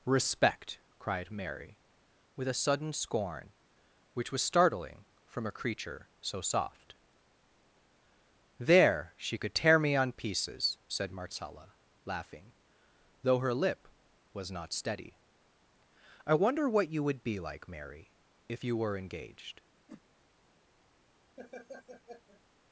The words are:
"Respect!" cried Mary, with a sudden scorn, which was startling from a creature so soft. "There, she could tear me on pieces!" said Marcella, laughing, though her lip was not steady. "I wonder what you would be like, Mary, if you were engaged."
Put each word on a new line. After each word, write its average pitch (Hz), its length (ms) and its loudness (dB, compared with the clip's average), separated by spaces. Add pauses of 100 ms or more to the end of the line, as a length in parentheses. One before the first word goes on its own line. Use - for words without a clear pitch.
"Respect!" - 720 2 (180)
cried 90 320 -4
Mary, 87 500 -8 (560)
with 135 120 -2
a 127 80 0
sudden 147 360 0
scorn, 90 600 -4 (640)
which 120 160 -2
was 135 100 -2
startling 95 640 2 (180)
from - 220 -6
a 107 60 -4
creature - 580 -6 (100)
so - 220 -6
soft. - 540 -4 (1600)
"There, 120 580 6
she - 220 -6
could 104 160 -4
tear 160 240 6
me 147 180 4
on 131 180 2
pieces!" - 720 -4
said 98 240 -4
Marcella, 82 640 -10 (280)
laughing, 90 520 -8 (680)
though 127 160 4
her 127 160 0
lip 151 340 -2 (460)
was 95 160 -8
not 87 240 -8
steady. - 460 -6 (1040)
"I 151 80 4
wonder 262 340 4
what 208 220 2
you 156 140 -2
would 143 200 0
be 107 160 -2
like, 78 280 -8
Mary, 73 440 -12 (380)
if 117 160 -8
you 120 140 0
were 107 180 0
engaged." 87 680 -10 (3000)